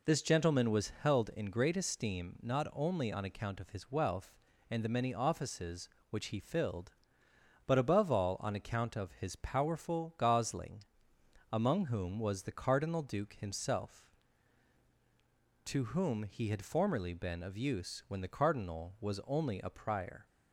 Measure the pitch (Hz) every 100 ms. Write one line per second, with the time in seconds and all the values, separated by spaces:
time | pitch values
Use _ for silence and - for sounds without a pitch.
0 | - 151 - 160 165 139 120 107 - -
1 | 147 135 104 - 101 117 139 180 175 -
2 | 110 92 87 - 117 135 151 - 160 185
3 | 117 95 98 - 104 98 95 98 - 143
4 | 135 92 - - _ _ _ 117 110 120
5 | 127 101 139 165 131 - 85 87 - _
6 | _ 110 - 104 - 165 120 85 98 _
7 | _ _ _ _ _ _ - 131 127 190
8 | 190 110 90 95 107 101 - 117 117 113
9 | 95 - 95 - - 131 147 160 - 165
10 | 165 - 117 117 113 87 82 98 - _
11 | _ _ _ - _ 110 120 180 160 113
12 | 90 101 107 98 - - - 135 156 165
13 | 139 101 104 - 104 98 - 107 - -
14 | - _ _ _ _ _ _ _ _ _
15 | _ _ _ _ _ _ - 139 117 143
16 | 185 107 107 - 110 107 - 156 202 139
17 | 90 85 90 85 87 98 139 107 87 -
18 | - 98 92 - 156 143 90 82 85 98
19 | 104 98 - 143 151 95 92 - - 104
20 | 90 - - _ _